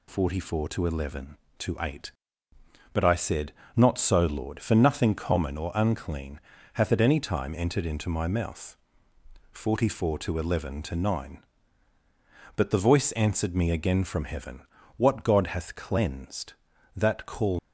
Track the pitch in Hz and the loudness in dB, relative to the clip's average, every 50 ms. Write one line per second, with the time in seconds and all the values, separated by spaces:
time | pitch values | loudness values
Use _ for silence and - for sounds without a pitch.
0 | _ - - 101 92 87 90 95 - - 87 80 76 76 - - 87 85 82 80 | _ -8 -2 0 0 0 0 -2 -4 -4 -4 -4 -4 -4 -2 -2 0 0 0 -2
1 | 76 71 65 69 67 69 73 _ _ _ _ _ - - 82 - 85 73 69 - | -4 -4 -6 -10 -12 -12 -16 _ _ _ _ _ -6 -6 -4 -4 -6 -6 -6 -10
2 | - - _ _ _ _ _ _ _ _ _ - - _ _ _ _ _ _ 107 | -16 -18 _ _ _ _ _ _ _ _ _ -20 -20 _ _ _ _ _ _ 4
3 | 92 90 87 82 - - 87 76 76 76 - - - - - 113 120 127 - - | 4 4 4 4 0 -2 -2 -2 -2 -6 -10 -18 -20 -4 4 6 6 6 4 2
4 | - - 98 87 85 80 73 69 64 71 73 - - - 117 110 120 143 - - | 0 4 6 6 6 4 2 -4 -8 -10 -12 -14 0 4 6 6 6 6 4 4
5 | 127 110 101 - - - 92 87 80 69 69 76 80 87 - 107 110 113 113 - | 2 2 2 0 0 0 0 0 0 -2 -4 -6 -6 -4 -2 0 0 0 0 -2
6 | - - 78 69 67 69 71 - _ - - - - - _ - 110 - 120 101 | -4 -6 -6 -6 -8 -10 -14 -16 _ -20 -20 -20 -20 -12 _ 0 2 2 4 4
7 | 110 127 151 156 - - 90 71 67 69 78 76 85 85 - 98 82 82 76 76 | 4 4 4 2 0 -2 -4 -4 -4 -6 -4 -4 -4 -2 -2 -2 -2 -2 -4 -4
8 | - 90 82 80 82 85 95 117 104 - - - - - - _ _ _ _ _ | -4 -4 -2 -2 -2 -2 -2 -2 -4 -6 -10 -14 -18 -20 -20 _ _ _ _ _
9 | _ _ _ _ _ - - - _ _ _ - - 107 110 - 120 104 - - | _ _ _ _ _ -20 -20 -20 _ _ _ -6 -2 -2 0 2 0 -2 -2 -2
10 | 92 82 78 76 - - 82 80 78 85 87 80 76 71 69 73 73 - 87 85 | -4 -4 -4 -4 -4 -4 -4 -2 -2 -2 -2 -2 -2 -6 -8 -8 -8 -6 -4 -2
11 | 92 104 95 73 67 69 76 - _ _ _ _ _ _ _ _ _ _ _ _ | 0 0 -2 -2 -6 -10 -16 -20 _ _ _ _ _ _ _ _ _ _ _ _
12 | _ _ _ _ _ _ _ - - - - - 104 - - 98 92 117 143 143 | _ _ _ _ _ _ _ -20 -20 -10 -2 -2 0 2 2 2 6 6 6 6
13 | - - - 110 110 107 98 - - 90 87 92 85 85 85 80 - 92 92 95 | 4 -2 -2 0 0 0 2 0 -4 -2 0 2 2 2 2 0 0 0 2 2
14 | 92 - - 87 76 - 78 73 - 67 64 64 - _ _ - - - _ - | 0 0 -4 -4 -4 -4 -8 -10 -10 -12 -14 -16 -20 _ _ -20 -20 -20 _ 2
15 | 113 135 127 113 - - 104 101 92 - - 104 - - - - - - 98 95 | 2 2 2 2 2 4 4 4 4 2 -4 -8 -8 -8 -16 -18 -8 -2 0 0
16 | 110 78 67 67 65 - - - - - - _ _ _ _ _ _ _ _ 98 | 0 0 -4 -8 -12 -14 -14 -14 -14 -16 -18 _ _ _ _ _ _ _ _ 0
17 | 107 110 107 - - - - - 113 101 92 85 _ _ | 0 0 0 -2 -10 -14 -6 -2 -2 0 0 -2 _ _